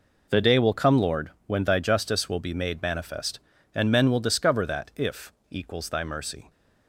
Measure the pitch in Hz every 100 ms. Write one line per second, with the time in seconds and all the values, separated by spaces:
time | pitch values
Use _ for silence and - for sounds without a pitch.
0 | _ _ _ 107 107 127 113 104 139 139
1 | 90 80 78 _ - 101 98 92 87 110
2 | - 107 - 90 90 85 90 82 87 82
3 | - 78 - - _ _ _ 110 107 120
4 | 131 123 113 - 170 120 85 73 - -
5 | 120 - - _ _ 92 87 87 - 80
6 | 82 76 - - - _ _ _